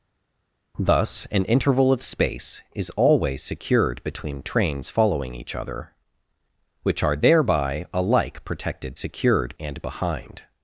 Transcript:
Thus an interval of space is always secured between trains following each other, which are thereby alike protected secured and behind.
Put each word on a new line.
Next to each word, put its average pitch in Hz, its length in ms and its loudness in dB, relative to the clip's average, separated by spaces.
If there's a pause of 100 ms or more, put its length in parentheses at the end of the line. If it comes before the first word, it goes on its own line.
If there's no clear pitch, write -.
(760)
Thus 92 540 2
an 95 140 0
interval 131 460 2
of 127 100 0
space - 600 0 (120)
is 98 160 -2
always 135 520 2
secured 82 600 0
between 71 380 -6
trains 78 480 -2
following 73 440 0
each 58 220 -10
other, 58 360 -8 (880)
which - 200 0
are 73 140 2
thereby 82 800 2
alike 92 500 0
protected 76 540 -6
secured 78 640 0
and 73 240 -8
behind. 71 600 -6 (200)